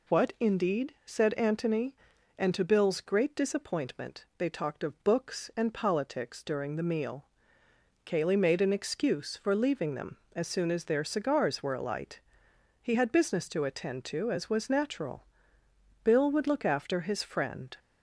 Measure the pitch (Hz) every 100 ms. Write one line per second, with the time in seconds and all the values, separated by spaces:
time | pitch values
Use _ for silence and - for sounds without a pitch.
0 | _ 165 254 - 226 190 180 208 269 _
1 | - - 214 - 220 214 226 220 254 _
2 | _ _ _ - 190 180 170 214 202 180
3 | - 202 285 - 285 294 - 170 127 -
4 | 127 - - _ 175 - 151 - 160 -
5 | 202 247 - - - - 226 - 214 160
6 | 139 - 120 - - 147 143 151 170 160
7 | 123 131 _ _ _ _ _ _ _ _
8 | - 165 160 196 175 175 196 196 - -
9 | 285 151 - - 202 202 254 269 156 127
10 | - - _ - 165 - 170 170 - 151
11 | 156 220 254 302 190 - 139 127 127 73
12 | - - _ _ _ _ _ _ - 233
13 | 247 339 320 185 - 170 143 - 156 127
14 | - 147 226 165 - 220 - 269 294 -
15 | 143 - _ _ _ _ _ _ _ _
16 | - 240 285 294 294 294 185 143 - 180
17 | 170 202 - - 135 101 131 - _ _